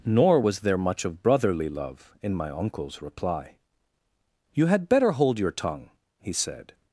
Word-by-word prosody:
Nor 120 +11 +6
was 100 -2 0
there 100 -3 +1
much 90 0 -2
of 85 -3 -6
brotherly 95 - +2
love 75 - -10
in 100 -1 -3
my 80 -4 -4
uncle's 75 -3 -7
reply.'' - - -6 1.0
You 155 +2 +3
had 190 -1 +2
better 255 -1 +5
hold 130 - +2
your 100 - 0
tongue," - - -6 0.3
he - - -8
said. - - -3
105 Hz, 165 wpm, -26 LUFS, 90-145 Hz, 1.0 s, Nor